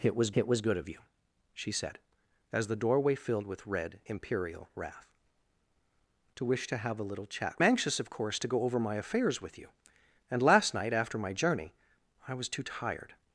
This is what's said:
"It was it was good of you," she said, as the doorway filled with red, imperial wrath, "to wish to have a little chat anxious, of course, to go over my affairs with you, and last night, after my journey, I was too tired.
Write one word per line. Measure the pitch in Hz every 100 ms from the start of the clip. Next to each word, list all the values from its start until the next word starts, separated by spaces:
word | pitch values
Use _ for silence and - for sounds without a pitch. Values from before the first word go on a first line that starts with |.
"It | 120
was | 107 113
it | 127 113
was | 120
good | 110 92
of | 76
you," | - _ _ _ _ _
she | - -
said, | 101 76 - _ _ _ _ _
as | 113 107
the | 110
doorway | 113 135 143
filled | 139 - 110 101
with | 95 104
red, | 95 85 -
imperial | - 104 - 107 87 82 85
wrath, | - 80 - - _ _ _ _ _ _ _ _ _ _ _ _
"to | -
wish | 123 127 -
to | 123
have | 117 110
a |
little | 101 98 104
chat | - 107 -
anxious, | 196 247 151 -
of | 123
course, | - 107 -
to | 120
go | 123
over | 123 120
my | 110 104
affairs | - 226 233 127
with | 92 -
you, | - _ _ _ _ _ _
and | 123
last | 135 202 -
night, | 104 107
after | 113 113 113
my | 95
journey, | 98 165 131 80 _ _ _ _ _ -
I |
was | 127 123
too | -
tired. | - - 117 82 - - _